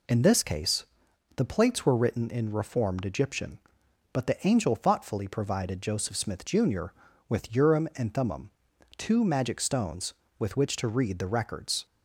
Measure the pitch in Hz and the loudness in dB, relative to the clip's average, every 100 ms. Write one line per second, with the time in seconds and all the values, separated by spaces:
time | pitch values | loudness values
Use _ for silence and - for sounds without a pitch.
0 | - 117 151 233 - 76 76 - - _ | 2 6 6 4 2 -4 -2 -4 -6 _
1 | _ _ _ - 123 - 247 240 - 120 | _ _ _ -4 -2 4 2 4 2 4
2 | 117 120 117 117 110 104 101 123 104 92 | 2 0 -4 -2 -2 -2 -2 0 0 0
3 | 98 95 139 - - - _ _ _ _ | -4 -2 -2 -2 -8 -12 _ _ _ _
4 | _ 131 - - 180 233 151 113 190 208 | _ -4 -2 0 2 4 4 2 2 0
5 | - 104 101 - 98 98 92 92 110 107 | -2 -6 -4 -4 -2 -2 -2 -4 -4 -4
6 | - - - 92 - 196 226 95 85 _ | -4 -6 -6 -6 -2 0 2 0 -6 _
7 | - _ _ 110 - 117 151 156 160 - | -20 _ _ -4 0 2 4 4 0 -4
8 | 117 135 123 69 - _ _ _ _ - | -4 -2 -2 -4 -12 _ _ _ _ -12
9 | - 226 214 139 117 - - 131 92 85 | 0 2 2 2 0 -2 -2 -2 -2 -6
10 | - - _ _ 107 - 90 - 120 117 | -10 -12 _ _ -4 0 0 0 0 0
11 | 117 90 92 117 110 76 - - - _ | 0 -2 -2 -2 -2 -8 -6 -6 -6 _